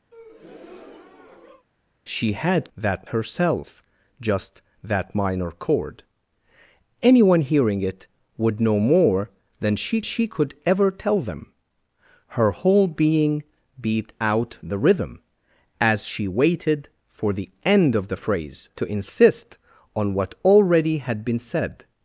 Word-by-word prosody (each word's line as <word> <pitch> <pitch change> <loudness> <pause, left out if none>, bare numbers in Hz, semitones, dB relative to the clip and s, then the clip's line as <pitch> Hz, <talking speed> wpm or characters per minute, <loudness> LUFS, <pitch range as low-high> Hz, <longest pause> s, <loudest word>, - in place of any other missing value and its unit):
She 110 -3 -2
had 170 - -1
that 95 -2 -4
herself... 115 - -2 0.4
just - - -3 0.2
that - - -4
minor 95 -4 -2
chord... 85 - -4 1.0
anyone 220 -9 +7
hearing 130 -10 +1
it 95 0 -6 0.3
would 110 0 -1
know 110 -2 +2
more 115 - +3 0.3
than 105 -1 0
she 225 - -1
she 230 +2 -2
could 150 -9 -3
ever 190 +2 +3
tell 205 +1 -1
them... - - -9 0.9
her - - +3
whole 195 +1 +3
being 155 -2 +1 0.4
beat 110 -1 -3
out 110 +2 -1
the 100 - -5
rhythm - - +1 0.6
as 110 -2 +3
she 105 - -3
waited 150 - 0 0.2
for 105 -2 -3
the 95 -2 -8 0.2
end 185 - +5
of 100 -2 -1
the 95 - -4
phrase 75 -6 -4
to - - -3
insist 105 -1 +3 0.4
on 100 -2 -2
what 95 -1 -3
already 170 -6 +5
had 120 -5 -6
been 120 -1 -1
said. 120 -1 -3
115 Hz, 120 wpm, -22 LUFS, 105-170 Hz, 1.0 s, anyone